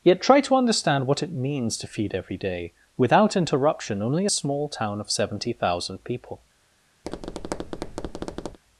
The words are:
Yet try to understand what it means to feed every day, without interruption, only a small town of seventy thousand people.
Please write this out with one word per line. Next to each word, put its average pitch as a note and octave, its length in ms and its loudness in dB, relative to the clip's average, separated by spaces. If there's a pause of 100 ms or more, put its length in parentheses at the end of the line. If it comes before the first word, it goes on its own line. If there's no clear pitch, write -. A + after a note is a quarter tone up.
Yet F#3 160 8
try C#4 220 8
to C4+ 140 2
understand F#3+ 500 2
what C#3 160 2
it D3+ 100 -4
means C3 460 -2
to - 100 -10
feed G2+ 280 -4
every F#2 220 -6
day, F2 360 -6 (240)
without D#3 400 4
interruption, C#3+ 640 0
only D3 240 0
a G3+ 60 0
small C#3+ 400 -2
town G#2 320 -6
of G2+ 100 -10
seventy G#2 440 -2
thousand F#2+ 500 -2
people. - 380 -8 (2250)